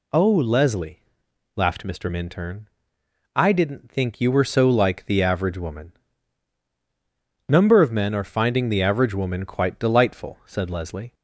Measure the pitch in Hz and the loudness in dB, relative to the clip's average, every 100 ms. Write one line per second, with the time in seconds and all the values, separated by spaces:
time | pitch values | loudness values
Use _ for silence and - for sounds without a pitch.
0 | _ 151 208 202 117 120 143 104 80 - | _ 2 2 2 2 2 2 0 -8 -12
1 | _ _ _ _ _ - 87 - 95 90 | _ _ _ _ _ -2 -2 -2 -10 -8
2 | 92 87 87 - 87 101 107 _ _ _ | -6 -6 -8 -10 -10 -12 -16 _ _ _
3 | _ _ _ 127 175 180 156 143 - - | _ _ _ -2 0 0 -2 -6 -10 -4
4 | 123 - 123 135 131 - 131 117 95 92 | -4 0 2 2 2 2 4 4 2 0
5 | - 98 92 90 95 90 85 76 82 _ | -2 0 2 0 -2 -4 -8 -10 -16 _
6 | _ _ _ _ _ _ _ _ _ _ | _ _ _ _ _ _ _ _ _ _
7 | _ _ _ _ - 151 208 220 139 110 | _ _ _ _ 2 4 6 6 4 2
8 | 101 104 98 110 117 123 120 101 92 104 | -2 -2 -4 -2 0 0 0 0 0 2
9 | 127 98 95 90 98 - 92 - 113 117 | 0 -2 -4 -4 -6 -4 -4 -2 0 2
10 | 123 - - - _ - 90 87 82 95 | 2 -2 -16 -16 _ -8 -6 -6 -8 -10
11 | 120 _ | -12 _